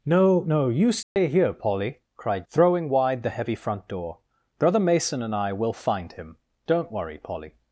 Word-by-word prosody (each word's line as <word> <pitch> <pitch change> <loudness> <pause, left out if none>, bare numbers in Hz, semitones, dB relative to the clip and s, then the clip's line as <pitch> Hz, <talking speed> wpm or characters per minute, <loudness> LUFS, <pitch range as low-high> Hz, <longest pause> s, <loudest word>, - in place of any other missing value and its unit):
"No, 180 +3 +5
no, 155 -6 +1
you 195 - +3
stay 200 -4 0
here, 180 +2 +3
Polly," 100 -2 -3 0.2
cried 95 -3 -4
Throwing 175 -1 +4
wide 130 -2 +1
the 120 - -1
heavy 115 -1 -4
front 105 -3 -6
door. 85 -4 -8 0.4
"Brother 170 +8 +4
Mason 170 - +2
and 110 -2 -4
I 100 -1 -2
will 115 +3 -2
find 90 -4 -4
him. 80 -1 -16 0.3
Don't 165 0 0
worry, 80 -3 -7
Polly." - - -11
130 Hz, 180 wpm, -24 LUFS, 100-170 Hz, 0.4 s, No